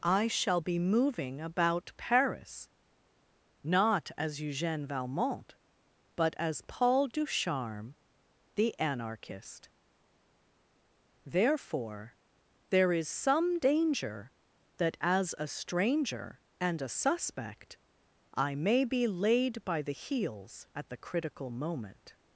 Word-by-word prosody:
I 190 +6 +4
shall 180 -5 +2
be 175 +1 -1
moving 190 - +1
about 170 +2 0
Paris, 250 +3 +1 0.9
not 190 +3 +3
as 150 -1 -3
Eugène 150 0 -3
Valmont, 135 - -3 0.6
but 165 -1 +2
as 160 -2 -2
Paul 255 +3 +3
Ducharme, 130 - -2 0.6
the 220 +2 +1
anarchist; 115 -9 -5 1.5
therefore, 130 - -1 0.6
there 185 -1 +6
is 165 -2 +1
some 330 - +2
danger 275 - +1 0.5
that 165 -2 0
as 185 +1 +2
a 150 - -4
stranger 225 - -1 0.2
and 175 -4 0
a 135 - -4
suspect 305 - -2 0.6
I 140 +1 0
may 215 - +3
be 245 -1 +1
laid 230 +5 +2
by 165 -5 -1
the 145 - -4
heels 140 - -5
at 145 0 -9
the 125 - -9
critical 155 -4 -5
moment. 120 - -7
175 Hz, 105 wpm, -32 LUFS, 140-235 Hz, 1.5 s, there